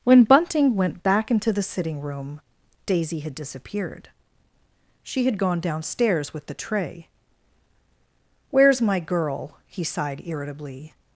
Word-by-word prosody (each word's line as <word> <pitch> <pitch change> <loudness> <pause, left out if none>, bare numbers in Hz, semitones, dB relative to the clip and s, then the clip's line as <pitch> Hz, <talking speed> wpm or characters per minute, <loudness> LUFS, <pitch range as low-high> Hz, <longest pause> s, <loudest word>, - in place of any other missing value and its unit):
When 250 0 +10
Bunting 280 0 +5
went 185 -2 -1
back 200 +3 +2
into 225 -2 +2
the 200 0 -1
sitting 165 -6 -4
room 145 0 -8 0.4
Daisy 170 -4 -1
had 150 -2 -8
disappeared. 150 +7 -8 0.9
She 255 -2 -2
had 255 -5 +1
gone 185 -3 0
downstairs 165 +1 -1
with 150 -2 -10
the - - -8
tray. 180 -6 -5 1.4
"Where's 270 -1 +6
my 200 -5 +2
girl?" 155 -4 -4
he 180 - -6
sighed 145 -3 -4
irritably. 145 -2 -9
175 Hz, 130 wpm, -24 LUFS, 150-215 Hz, 1.4 s, When